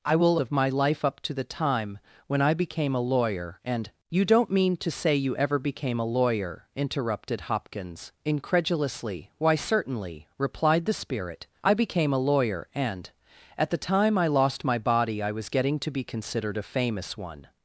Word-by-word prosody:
"I 150 +2 +3
will 170 0 +5
of 135 -5 -2
my 135 -1 +3
life 140 +3 +1
up 135 -1 0
to 150 - -3
the 135 -1 -3
time 115 -11 -2 0.3
when 140 0 +1
I 145 +3 +5
became 155 -5 -1
a 125 - +1
lawyer 110 -9 0
and" 120 -4 -3 0.2
"You 190 +3 +3
don't 225 +1 +6
mean 185 -2 +3
to 170 - -3
say 155 -2 +2
you 135 -2 0
ever 145 +1 +2
became 130 -3 -3
a 115 - 0
lawyer?" 115 -8 0
interrupted 135 -6 -3
Hopkins, 90 -5 -6
incredulously. 150 - -1
"Why, 160 0 +5
certainly," 110 - -2
replied 155 +4 +2
the 220 - +2
spirit; 95 - -6 0.2
"I 200 - +7
became 180 -10 +1
a 130 -1 +1
lawyer, 125 -11 +1
and 115 -11 -3 0.5
at - - 0
the - - 0
time 200 +2 +3
I 170 - +4
lost 135 -2 +2
my 125 -3 +2
body 115 -2 +1
I 105 +1 -1
was 110 0 -6
getting 135 +3 +1
to 150 +3 -4
be 135 -3 -4
considered 110 -1 -4
a - - -3
famous 115 -6 -3
one." 75 -6 -11
135 Hz, 185 wpm, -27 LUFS, 110-155 Hz, 0.5 s, I